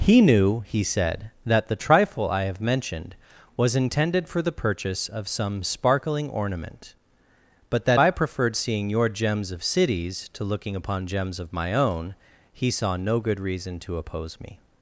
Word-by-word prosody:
He 215 +5 +9
knew, 110 - +6
he 105 +1 -1
said, 90 +3 -1 0.2
that 110 -2 +3
the 110 - -1
trifle 175 - +4
I 95 0 -1
have 95 -1 -5
mentioned 120 -6 -3 0.4
was 120 +1 +2
intended 155 +7 +1
for 170 - -1
the 170 0 -1
purchase 95 - -2
of 110 -3 -9
some 100 -2 -3
sparkling 140 - +1
ornament, 100 - -7 0.7
but 120 -2 -1
that 125 -1 +6
I 175 +7 +7
preferred 135 -9 -1
seeing 105 -3 -1
your 115 +2 +3
gems 105 -2 -2
of 85 -1 -9
cities 95 - 0
to - - -6
looking 105 0 -4
upon 95 0 -5
gems 95 -1 -4
of 85 -3 -11
my 85 +3 -3
own, 95 -10 0 0.4
he 125 - -1
saw 105 -7 0
no 105 +6 0
good 110 -3 -2
reason 95 -2 -6
to 90 -1 -7
oppose 80 0 -8
me. - - -17
105 Hz, 175 wpm, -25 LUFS, 95-125 Hz, 0.7 s, He